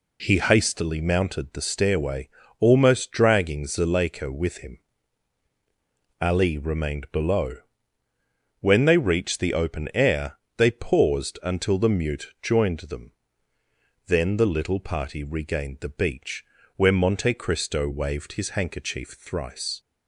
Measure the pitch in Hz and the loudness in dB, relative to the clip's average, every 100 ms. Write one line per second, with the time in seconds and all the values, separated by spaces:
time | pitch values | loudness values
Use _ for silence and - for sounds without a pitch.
0 | _ _ - 95 - 113 - - 82 80 | _ _ 0 2 6 4 4 -4 -4 -2
1 | 82 87 95 - 71 - - - 98 92 | 0 0 0 -4 -8 -8 -8 -2 0 0
2 | 69 67 - _ - _ 113 131 131 123 | -2 -6 -10 _ -20 _ 4 6 6 4
3 | - - 113 107 82 73 73 - 85 90 | -2 2 4 4 0 -6 -6 -2 0 2
4 | 87 - 69 69 87 - 67 60 _ _ | 0 -4 -10 -4 -4 -6 -16 -18 _ _
5 | _ _ _ _ _ _ _ _ _ _ | _ _ _ _ _ _ _ _ _ _
6 | _ _ 85 90 92 73 76 78 73 73 | _ _ 0 2 2 0 -4 -2 -4 -6
7 | 69 78 78 98 71 - _ _ _ _ | -6 -4 0 0 -2 -10 _ _ _ _
8 | _ _ _ _ _ _ 196 196 147 170 | _ _ _ _ _ _ 4 6 6 4
9 | 107 85 - - 92 78 85 78 76 - | 4 0 0 -4 -2 0 -2 -4 -4 0
10 | 135 73 69 - _ - 117 - - 175 | 2 2 -4 -12 _ 0 0 2 0 2
11 | 85 71 71 - 87 90 - 95 113 98 | 4 2 -4 -8 -6 -4 -2 2 2 2
12 | 76 71 - _ - 113 104 80 78 71 | -2 -6 -10 _ 0 2 2 -2 -8 -14
13 | 60 _ _ _ _ _ _ _ _ _ | -14 _ _ _ _ _ _ _ _ _
14 | - 85 85 104 113 78 78 98 - 78 | 0 2 2 2 2 2 -2 -4 -2 -6
15 | 67 73 73 80 76 80 69 69 73 - | -6 -8 -6 -6 -4 -6 -6 -10 -12 -2
16 | 90 64 - - _ _ _ - 95 95 | -4 -4 -12 -14 _ _ _ 2 4 4
17 | 90 101 123 123 - 80 - 76 73 69 | 2 2 -2 -2 -4 -4 -2 -4 -4 -4
18 | 71 73 - - 98 - 90 73 - 64 | -4 -4 -6 -10 -6 -4 -4 -6 -10 -10
19 | 60 - - 87 64 - - - _ _ | -12 -16 -8 -8 -8 -10 -10 -10 _ _